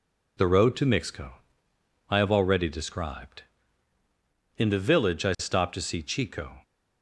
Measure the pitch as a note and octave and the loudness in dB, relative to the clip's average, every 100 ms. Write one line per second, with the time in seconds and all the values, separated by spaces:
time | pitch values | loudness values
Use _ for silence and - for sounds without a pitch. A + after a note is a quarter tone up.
0 | _ _ _ _ F#2 F#2 A#2+ - C#3 G2 | _ _ _ _ 4 6 4 2 2 2
1 | - - C#2 - _ _ _ _ _ _ | -2 -12 -16 -18 _ _ _ _ _ _
2 | _ G2+ G2+ G#2 F#2 F#2+ E2+ D2 - - | _ 0 4 4 4 2 0 -4 -10 -8
3 | D#2+ C2 C2+ - - _ _ _ _ _ | -8 -10 -16 -20 -20 _ _ _ _ _
4 | _ _ _ _ _ - A2 G2 G2 E3+ | _ _ _ _ _ -2 0 0 2 2
5 | G#2 E2+ G2+ F2+ - F#2+ F2 - - F2 | 2 0 -4 -4 -2 0 0 -4 -8 -8
6 | D#2 - B2 - C#2+ C2+ _ _ _ _ | -6 -6 -6 -8 -12 -16 _ _ _ _